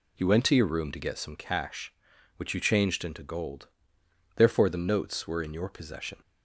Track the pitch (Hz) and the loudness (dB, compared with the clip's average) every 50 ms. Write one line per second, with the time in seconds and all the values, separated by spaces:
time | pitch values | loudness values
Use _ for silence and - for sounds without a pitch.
0 | _ _ _ - 92 90 101 117 127 - 151 127 110 80 78 82 80 76 76 80 | _ _ _ -2 4 6 6 6 6 6 4 4 4 4 2 -2 -2 -4 -6 -6
1 | 71 73 71 - - - 73 - - - 92 85 71 - - - - - _ _ | -6 -6 -6 -6 -10 -10 -12 -14 -6 -4 -4 -2 -2 -6 -10 -12 -14 -14 _ _
2 | _ _ _ _ _ _ _ _ - - - 95 - - 113 104 101 95 - - | _ _ _ _ _ _ _ _ -8 -4 -4 -2 0 2 4 4 4 2 0 -2
3 | - 82 76 - 71 - 82 85 82 71 69 69 - _ _ _ _ _ _ _ | -6 -8 -8 -10 -10 -8 -6 -6 -6 -6 -8 -12 -16 _ _ _ _ _ _ _
4 | _ _ _ _ _ _ _ - 113 110 - - 107 92 82 87 87 90 104 98 | _ _ _ _ _ _ _ 4 4 4 6 4 4 4 4 -2 -2 0 0 0
5 | - - - - - - 80 85 80 78 78 82 90 98 _ - 82 78 78 - | -2 -4 -6 -8 -6 -4 -4 -4 -4 -6 -6 -8 -8 -8 _ -12 -12 -12 -12 -10
6 | - - - _ _ _ _ _ | -10 -12 -12 _ _ _ _ _